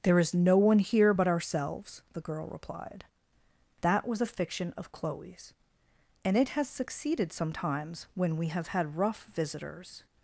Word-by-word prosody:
"There 175 -2 +6
is 165 -1 +2
no 180 +1 +6
one 210 +2 +7
here 210 +1 +5
but 185 -2 +3
ourselves," 170 +1 -3
the 165 - -7
girl 155 0 -7
replied. - - -12 0.8
"That 205 +7 +2
was 235 0 -2
a 235 - -2
fiction 180 0 -4
of - - -11
Chloe's, - - -9 0.7
and 190 +3 +3
it 265 +1 +4
has 290 -2 -2
succeeded 265 - -3
sometimes 160 0 -4
when 180 -4 -1
we 165 0 -2
have 165 0 -4
had 165 -5 -2
rough 210 +4 -1
visitors. 165 -2 -8
180 Hz, 160 wpm, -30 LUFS, 165-210 Hz, 0.8 s, one